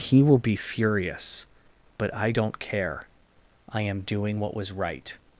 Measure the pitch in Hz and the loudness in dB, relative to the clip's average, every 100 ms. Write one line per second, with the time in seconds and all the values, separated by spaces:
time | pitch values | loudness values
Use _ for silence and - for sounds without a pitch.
0 | - 131 143 135 113 101 - - 110 104 | 6 6 8 6 4 -2 -4 -2 0 0
1 | 87 78 - - - _ _ _ _ - | -2 -4 -2 -4 -6 _ _ _ _ -4
2 | 104 - 107 117 110 - - 104 90 69 | -4 0 0 0 -2 -4 -6 -4 -2 -6
3 | - _ _ _ _ _ - 110 104 98 | -14 _ _ _ _ _ -8 -4 -2 -4
4 | 95 104 104 104 104 107 98 98 87 71 | -2 -2 0 -2 -4 -4 -6 -4 -4 -4
5 | - - _ | -12 -14 _